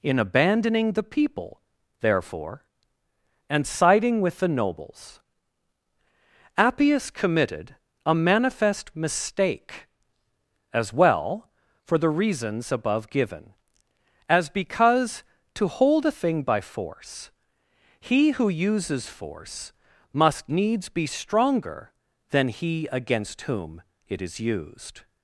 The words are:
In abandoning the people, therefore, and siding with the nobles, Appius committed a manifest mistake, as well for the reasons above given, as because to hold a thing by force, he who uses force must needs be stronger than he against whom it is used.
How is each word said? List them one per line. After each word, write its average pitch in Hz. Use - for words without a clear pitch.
In 131
abandoning 208
the 208
people, -
therefore, 92
and 147
siding 214
with 175
the 185
nobles, 98
Appius 262
committed 147
a 160
manifest 208
mistake, -
as 113
well 123
for 165
the 160
reasons 139
above 110
given, 101
as 170
because 233
to 202
hold 285
a 302
thing 165
by 107
force, -
he 285
who 247
uses 175
force -
must 151
needs 196
be 165
stronger 214
than 135
he 160
against 117
whom 87
it 95
is 90
used. 110